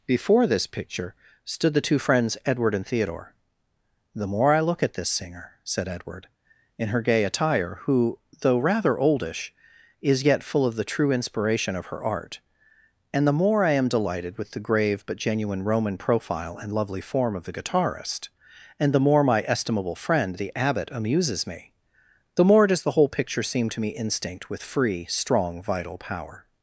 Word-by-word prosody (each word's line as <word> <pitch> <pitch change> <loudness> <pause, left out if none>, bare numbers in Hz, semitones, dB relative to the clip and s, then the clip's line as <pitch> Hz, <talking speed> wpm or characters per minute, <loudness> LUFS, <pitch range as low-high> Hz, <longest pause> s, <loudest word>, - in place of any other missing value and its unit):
Before 205 - +4
this - - +1
picture - - -8 0.3
stood 165 -2 +1
the 145 - +3
two 150 -2 +2
friends 125 -5 +2
Edward 120 -5 +1
and 95 -2 -2
Theodore. 110 -5 -4 0.8
"The 105 -2 -4
more 120 +10 +4
I 155 - +5
look 170 +2 -1
at - - 0
this 95 - +2
singer," 90 -2 -3
said - - -2
Edward," - - -11 0.5
in 115 -2 -2
her 120 +3 0
gay 115 -1 +3
attire, 105 - 0
who, 120 -4 +1 0.2
though 130 -3 +3
rather 200 - +2
oldish, 135 - 0 0.5
is 135 -1 +2
yet 145 -2 +4
full 145 -3 +1
of 120 -3 -1
the 110 - -2
true 145 +7 0
inspiration 115 -5 0
of 90 - -8
her - - -10
art, - - -5 0.7
and 140 +1 +3
the 145 - +4
more 200 +6 +3
I 165 - +4
am 135 -3 +3
delighted 90 -7 -3
with 105 -1 -8
the - - -7
grave 105 -1 0
but - - -6
genuine 105 -4 -3
Roman 105 -3 -1
profile 85 -8 -2
and 105 -1 -8
lovely 100 -3 -3
form 125 -6 -1
of 90 - -8
the - - -10
guitarist, - - -3 0.5
and 145 -2 +2
the 140 - +5
more 145 +1 +5
my 110 -6 +3
estimable 95 -7 -1
friend 90 +2 0
the 100 -1 -6
abbot 135 +3 -1
amuses 130 +9 0
me, - - -13 0.6
the 175 - +6
more 210 +2 +8
does 185 -5 +3
the - - 0
whole 150 -3 +5
picture 130 -4 -3
seem 115 +1 +1
to 115 - -4
me 105 - -2
instinct 105 -5 -4
with - - -8
free, 105 - -1
strong, 85 -1 +1
vital 90 -3 -5
power. - - -11
115 Hz, 185 wpm, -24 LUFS, 100-140 Hz, 0.8 s, more